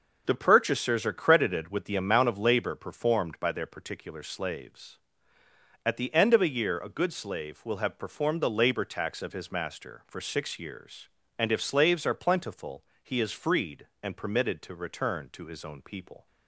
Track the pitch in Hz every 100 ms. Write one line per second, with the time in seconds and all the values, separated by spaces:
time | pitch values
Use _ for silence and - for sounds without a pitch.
0 | _ _ - 131 - 220 - 135 - 117
1 | 110 - - 160 117 87 82 101 - 98
2 | 95 113 127 101 113 123 90 78 92 -
3 | 117 113 85 - 85 78 82 - - 98
4 | 90 78 73 - 92 78 58 - - -
5 | _ _ _ _ _ _ _ _ 117 -
6 | 123 160 220 226 175 127 104 87 95 107
7 | 175 - 104 90 76 - 117 98 104 -
8 | 95 - 147 165 143 107 123 113 98 -
9 | 80 - 90 98 85 90 78 - - 57
10 | _ 92 - 143 147 - 80 60 - -
11 | - _ _ - 110 110 - 139 165 175
12 | 127 117 - 185 117 - 73 67 _ _
13 | - 123 110 - 160 175 87 67 - _
14 | 101 92 104 113 123 85 - 87 87 -
15 | 127 85 69 - 76 78 78 73 - 98
16 | 87 - _ _